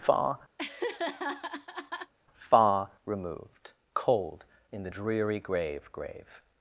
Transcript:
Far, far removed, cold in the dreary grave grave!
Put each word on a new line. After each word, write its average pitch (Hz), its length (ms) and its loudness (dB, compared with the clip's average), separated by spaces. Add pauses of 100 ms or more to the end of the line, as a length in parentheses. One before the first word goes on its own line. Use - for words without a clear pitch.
Far, 135 360 2 (2000)
far 101 540 6 (160)
removed, 92 640 -8 (220)
cold 90 500 0 (260)
in 98 140 -8
the 92 60 -4
dreary 107 520 0
grave 82 540 -4
grave! - 480 -12 (200)